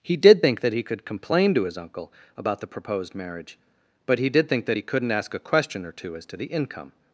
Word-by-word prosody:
He 175 - -2
did 205 +1 +9
think 120 -5 +2
that 120 -2 0
he 115 +1 -2
could 115 - -8
complain 175 - +1
to - - +2
his 90 0 -8
uncle 85 -2 -13 0.2
about - - -4
the - - -10
proposed 95 -3 -8
marriage; 85 -3 -12 0.5
but 125 -1 +2
he 130 +2 0
did 155 +2 +3
think 130 -7 -1
that 110 - -1
he 105 - -4
couldn't 125 -3 -3
ask 105 -2 -3
a - - -6
question 135 - -1
or 85 - -13
two 80 - -11
as 80 - -15
to - - -14
the - - -8
income. - - -7
115 Hz, 250 wpm, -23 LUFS, 90-140 Hz, 0.5 s, did